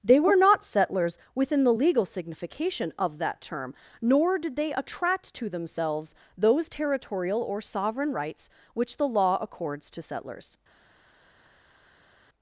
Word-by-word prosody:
They 250 Hz, +6 st, +8 dB
were 375 Hz, +6 st, +6 dB
not 390 Hz, +2 st, +7 dB
settlers 175 Hz, -4 st, +1 dB, 0.2 s
within 270 Hz, +2 st, +2 dB
the 245 Hz, -2 st, +6 dB
legal 265 Hz, -, +4 dB
signification 175 Hz, -, -5 dB
of 170 Hz, -5 st, -2 dB
that 160 Hz, -, -3 dB
term, 135 Hz, -4 st, -8 dB, 0.3 s
nor 300 Hz, +11 st, +4 dB
did 320 Hz, -5 st, -6 dB
they 300 Hz, 0 st, -2 dB
attract 355 Hz, +7 st, -2 dB
to 225 Hz, -4 st, -5 dB
themselves 160 Hz, -3 st, -4 dB, 0.2 s
those 235 Hz, -, +4 dB
territorial 235 Hz, -, -2 dB
or 200 Hz, +1 st, -4 dB
sovereign 220 Hz, +8 st, -2 dB
rights 155 Hz, -, -6 dB, 0.3 s
which 240 Hz, +1 st, -2 dB
the 290 Hz, -1 st, +1 dB
law 195 Hz, -5 st, +3 dB
accords 155 Hz, -9 st, -7 dB
to 165 Hz, -, -10 dB
settlers. -, -, -9 dB
220 Hz, 135 wpm, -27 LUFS, -, 0.3 s, They